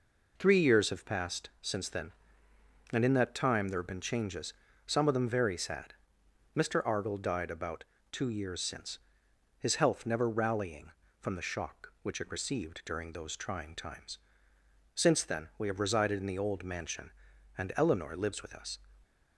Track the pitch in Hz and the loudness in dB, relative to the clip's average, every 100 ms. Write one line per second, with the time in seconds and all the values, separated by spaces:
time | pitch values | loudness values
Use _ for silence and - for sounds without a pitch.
0 | _ _ _ _ 190 190 151 110 95 92 | _ _ _ _ 6 8 8 8 6 -4
1 | - 98 90 - - _ - 101 - 90 | -4 -4 -4 -8 -12 _ -6 -4 -4 -6
2 | 80 - - - _ - - - - 117 | -8 -16 -20 -20 _ -20 -20 -20 -2 2
3 | 123 135 120 - 131 113 98 92 90 92 | 4 4 4 2 2 2 0 -4 -4 -6
4 | - 120 104 90 - - _ _ - 151 | -4 -2 -2 -6 -10 -14 _ _ -2 2
5 | 147 127 123 123 117 85 - 73 - - | 4 4 2 2 2 0 -6 -6 -10 -20
6 | _ _ _ _ _ 147 160 170 117 104 | _ _ _ _ _ -2 0 0 0 0
7 | 104 101 98 90 87 82 87 80 - _ | 0 -2 0 0 -2 -6 -6 -8 -14 _
8 | _ - 131 104 98 87 - - - - | _ -4 -2 -2 -4 -4 -6 -8 -12 -14
9 | _ _ _ _ _ _ 117 - 143 - | _ _ _ _ _ _ -2 4 4 2
10 | 113 117 120 110 113 110 95 73 73 _ | -2 2 2 2 2 0 -2 -8 -16 _
11 | _ _ 117 90 - - 87 - - _ | _ _ -4 -4 -4 -4 -6 -10 -20 _
12 | 104 - - 87 - 135 80 - - 82 | -6 -6 -6 -6 -4 -4 -4 -10 -6 -6
13 | 82 85 78 - - 90 80 82 85 76 | -6 -10 -8 -8 -6 -6 -6 -10 -12 -12
14 | - - _ _ _ _ _ _ _ - | -14 -16 _ _ _ _ _ _ _ 4
15 | 170 156 - 80 80 - 104 95 101 110 | 4 4 0 -8 -8 -6 -4 0 2 2
16 | 104 101 98 92 104 98 92 87 82 - | 2 0 -2 -2 -2 -4 -6 -8 -8 -12
17 | - - - - - - 92 - 165 113 | -14 -20 -20 -20 -16 -8 -6 2 2 2
18 | 76 82 104 - - - - - - - | -2 -2 -4 -4 -12 -14 -12 -14 -16 -20
19 | _ _ _ | _ _ _